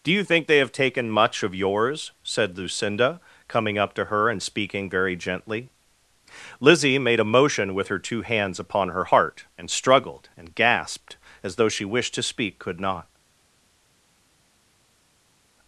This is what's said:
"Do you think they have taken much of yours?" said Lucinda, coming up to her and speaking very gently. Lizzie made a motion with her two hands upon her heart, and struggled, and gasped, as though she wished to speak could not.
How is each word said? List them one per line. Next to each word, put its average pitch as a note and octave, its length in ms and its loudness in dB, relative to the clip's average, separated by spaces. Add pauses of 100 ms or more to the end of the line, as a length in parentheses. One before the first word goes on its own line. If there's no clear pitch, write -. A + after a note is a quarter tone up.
"Do D3 80 0
you G3+ 120 2
think E3+ 240 2
they D3+ 100 6
have C3+ 140 2
taken B2+ 400 -2
much A2 320 2
of G2 100 -4
yours?" G2+ 580 -2 (120)
said G2 340 -2
Lucinda, G#2+ 640 -2 (260)
coming G#2+ 300 -2
up G2+ 160 0
to G2+ 120 -2
her G#2+ 240 0
and G2+ 120 -4
speaking G2 480 -6
very F#2 260 -2
gently. A2 540 -8 (880)
Lizzie C#3 380 6
made A#2+ 220 2
a A2 60 2
motion A2+ 500 2
with G2 140 -4
her G2 100 -2
two A2 240 -6
hands G2+ 360 -2
upon F#2 300 -2
her E2+ 160 -2
heart, F#2 440 2 (100)
and F2 120 -14
struggled, B2+ 680 0
and E2+ 180 -20
gasped, A2+ 600 0 (260)
as F#2+ 140 -8
though A2 140 2
she G#2 160 -6
wished A#2 260 -4
to B2 100 -6
speak - 360 -6
could F2 200 -8
not. F#2+ 300 -6 (2500)